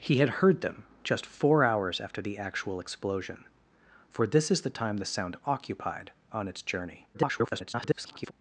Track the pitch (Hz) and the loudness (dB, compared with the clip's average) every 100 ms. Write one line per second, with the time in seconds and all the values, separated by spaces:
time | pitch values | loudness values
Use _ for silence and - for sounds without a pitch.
0 | - 131 139 - 190 175 85 95 - - | 2 4 4 6 4 6 0 -6 -20 -12
1 | - 117 - - 143 156 123 107 92 85 | -2 -2 -4 0 4 6 6 4 0 -4
2 | 101 - 101 101 98 - - 90 - - | -6 -6 -6 -6 -6 -4 -4 -6 -8 -6
3 | 101 95 92 90 - _ _ _ _ - | -4 -2 -6 -12 -16 _ _ _ _ -20
4 | _ - 110 151 156 190 131 - 113 104 | _ 0 4 4 4 2 0 -4 -2 -2
5 | 95 - 90 85 - 139 - 95 90 - | -2 -4 -4 -6 -4 -4 -4 -6 -6 -8
6 | 92 _ _ 110 98 - - 92 87 80 | -14 _ _ -6 -6 -8 -6 -6 -6 -12
7 | - 104 143 - 117 - 92 117 - - | -20 -2 -2 0 -2 -2 -6 -6 -2 -2
8 | - - - - | -2 -12 -14 -12